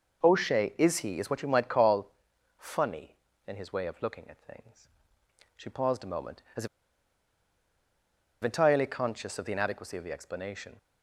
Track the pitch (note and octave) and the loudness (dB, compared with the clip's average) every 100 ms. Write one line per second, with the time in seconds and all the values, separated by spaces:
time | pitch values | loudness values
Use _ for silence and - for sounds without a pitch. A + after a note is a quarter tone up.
0 | _ _ E3+ F#3 - A#2+ G#2 - E3 E3 | _ _ 4 6 4 2 0 2 2 2
1 | A2 E2+ G2+ C#3 C#3 C3 - C3 A2 G2+ | -4 -6 -4 -4 2 2 2 4 6 4
2 | - _ _ _ _ _ - - C3+ D#2 | -2 _ _ _ _ _ -6 -2 -2 -2
3 | - _ _ _ - G2+ F#2 G2 F2+ - | -14 _ _ _ -12 -10 -6 -4 -4 -4
4 | A2+ - - - - - - _ - _ | -8 -8 -20 -20 -20 -20 -20 _ -20 _
5 | _ _ _ _ - _ A2 - C3 B2+ | _ _ _ _ -20 _ -12 -2 0 0
6 | F#2+ E2+ B1 - _ - A2 _ _ _ | -4 -6 -8 -14 _ -10 -10 _ _ _
7 | _ _ _ _ _ _ _ _ _ _ | _ _ _ _ _ _ _ _ _ _
8 | _ _ _ _ A#2 C#3 D#3 C#3+ C3+ - | _ _ _ _ -4 4 6 6 2 -2
9 | A#2+ A2 G2 - G#2 G2 G2+ G2+ F#2+ F#2 | -4 -4 -10 -8 -6 -2 -2 -2 -8 -10
10 | E2+ D2 - F2 G2 G2 - - _ _ | -8 -10 -8 -8 -8 -10 -14 -20 _ _